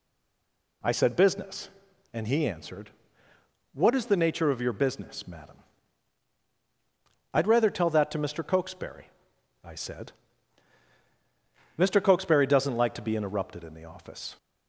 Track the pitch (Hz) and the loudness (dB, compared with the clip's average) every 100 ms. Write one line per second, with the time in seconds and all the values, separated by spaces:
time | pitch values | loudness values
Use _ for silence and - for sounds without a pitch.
0 | _ _ _ _ _ _ _ _ 110 120 | _ _ _ _ _ _ _ _ -4 2
1 | 123 113 190 - - - - - _ _ | 2 4 2 2 -10 -12 -14 -20 _ _
2 | _ 113 110 147 135 82 - 95 107 _ | _ -6 -2 0 0 -4 -10 -12 -14 _
3 | _ _ _ _ _ _ _ 131 196 254 | _ _ _ _ _ _ _ 2 2 2
4 | - 190 165 - 156 123 123 107 135 - | 0 2 2 2 0 2 -2 2 0 0
5 | 95 - - 85 76 - _ _ _ _ | -12 -12 -14 -16 -18 -20 _ _ _ _
6 | _ _ _ _ _ _ _ _ _ _ | _ _ _ _ _ _ _ _ _ _
7 | _ _ _ 143 180 226 220 - 175 151 | _ _ _ -2 2 2 2 0 2 2
8 | 147 151 147 - 156 190 180 - 73 71 | 2 -2 -4 -6 -2 -2 -2 -10 -12 -12
9 | - _ _ _ _ _ 85 80 - 80 | -20 _ _ _ _ _ -18 -12 -12 -10
10 | 117 _ _ _ _ _ _ _ _ _ | -14 _ _ _ _ _ _ _ _ _
11 | _ _ _ _ _ _ _ - 190 202 | _ _ _ _ _ _ _ 0 2 4
12 | 196 185 - 151 135 139 135 117 120 - | 4 4 6 4 6 4 4 0 0 0
13 | 110 110 101 101 92 87 82 80 82 73 | -2 -2 -2 -4 -4 -10 -12 -14 -16 -16
14 | - - - - _ _ | -16 -14 -14 -16 _ _